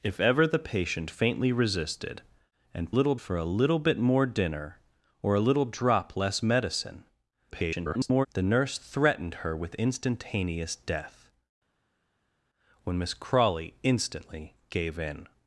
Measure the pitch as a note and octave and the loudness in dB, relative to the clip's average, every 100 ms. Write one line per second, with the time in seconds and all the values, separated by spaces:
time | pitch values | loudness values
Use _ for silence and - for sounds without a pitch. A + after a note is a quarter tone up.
0 | G#2+ - A2 C3 D#3+ D#3+ - G#2 F2 - | -4 2 4 4 4 2 0 -2 -2 -4
1 | D#2+ - A2+ B2 B2+ B2 A2+ F#2 D#2 - | -6 0 0 2 0 2 2 0 -4 -6
2 | - - - _ _ _ _ F2 E2+ A#2+ | -10 -12 -18 _ _ _ _ -6 0 2
3 | C#3 B2+ - F2 E2 G2 C#3 E3 D#3 B2 | 2 0 -2 -2 0 2 2 2 0 2
4 | B2 C3 C3 G#2+ F2 D2+ D2+ - _ _ | 2 4 2 0 0 -2 -10 -16 _ _
5 | _ _ G2+ G2+ A2+ C#3 C3 - B2 G#2+ | _ _ 0 2 4 2 0 0 2 2
6 | - F#2 G2 - A2+ B2 A2+ - - F2+ | 0 -2 -2 0 2 2 2 -4 -8 -14
7 | - _ _ _ _ - E2 D#2+ D#2+ G#2 | -20 _ _ _ _ -4 -2 -2 -2 -2
8 | - B2+ C3+ - F#2 A#2 C3+ - - C#3 | 2 2 2 0 2 2 0 -6 -8 2
9 | D3 - E2+ - E2+ D#2+ E2+ - A#2+ B2+ | 2 2 -6 -6 -6 -4 -6 -2 -2 0
10 | C3 A#2+ - G#2 F2+ E2 E2 - - D#2+ | -4 -4 -4 -4 -2 -2 -6 -8 -6 -6
11 | - - _ _ _ _ _ _ _ _ | -6 -20 _ _ _ _ _ _ _ _
12 | _ _ _ _ _ _ _ _ - F2+ | _ _ _ _ _ _ _ _ -2 -2
13 | F2 - - B2+ A2+ E2 E2 _ C3 B2 | -2 -6 0 4 4 2 -8 _ 0 0
14 | - D#2 - D#2+ D#2 _ _ F2+ E2 D#2+ | -2 -10 -12 -14 -14 _ _ -4 -4 -4
15 | D#2 D2 - _ | -6 -8 -16 _